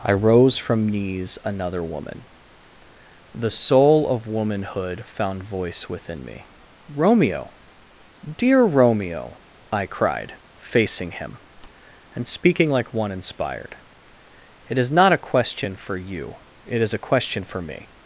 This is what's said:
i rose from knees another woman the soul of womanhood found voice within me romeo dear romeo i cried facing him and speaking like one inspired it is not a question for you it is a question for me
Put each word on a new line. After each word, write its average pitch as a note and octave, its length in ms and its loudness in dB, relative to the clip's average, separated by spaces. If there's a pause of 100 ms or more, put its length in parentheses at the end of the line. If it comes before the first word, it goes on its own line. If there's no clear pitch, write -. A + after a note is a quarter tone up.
i G2+ 100 2
rose A#2 440 6
from A2 320 0
knees F#2+ 560 -4
another F#2 380 -4
woman D#2 380 -10 (1120)
the A2 160 -2
soul D3 580 6
of A2 180 -2
womanhood G#2 800 -4
found F#2+ 380 -4
voice F#2 440 -4
within E2 380 -10
me A1 220 -16 (460)
romeo C#3+ 580 2 (840)
dear C4 260 4
romeo G#2+ 720 2 (340)
i G2+ 140 0
cried C2+ 480 -2 (260)
facing G2 520 0
him - 260 -12 (800)
and A#2+ 120 -4
speaking E3+ 440 2
like B2+ 220 -2
one G#2+ 180 -2
inspired D#2+ 680 -6 (920)
it B2 100 -2
is B2 140 0
not F3+ 220 6
a D#3 40 2
question - 580 -2
for G2 220 -8
you F2+ 380 -8 (300)
it A#2 160 -2
is A2 120 0
a - 40 -2
question - 460 -2
for F#2 180 -8
me D#2 300 -12 (140)